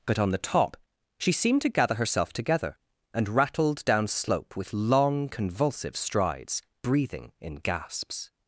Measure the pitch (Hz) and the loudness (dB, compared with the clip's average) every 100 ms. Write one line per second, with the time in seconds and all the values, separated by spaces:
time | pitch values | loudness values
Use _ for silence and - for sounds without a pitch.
0 | - 110 101 95 - 175 113 - _ _ | -2 2 2 0 2 2 2 -2 _ _
1 | _ _ - 170 233 277 277 - 123 110 | _ _ -2 2 2 2 2 2 2 2
2 | 113 98 85 - 113 160 80 - _ _ | 0 0 0 -2 0 0 -2 -8 _ _
3 | _ 113 101 117 143 - 156 147 - 107 | _ -2 0 2 2 2 0 2 2 2
4 | 107 - - 92 - - 95 104 110 131 | 2 -4 0 -2 -2 -8 -4 -2 2 4
5 | 143 143 143 - 95 92 147 - 73 - | 4 0 -4 -2 -4 0 -2 0 -8 -6
6 | - 107 90 69 - - _ _ 120 139 | -2 0 0 -2 -6 -8 _ _ 0 0
7 | 135 69 58 _ 80 71 - 85 - - | 0 -6 -12 _ -10 -6 -4 -4 -6 -12
8 | - - - _ | -10 -12 -14 _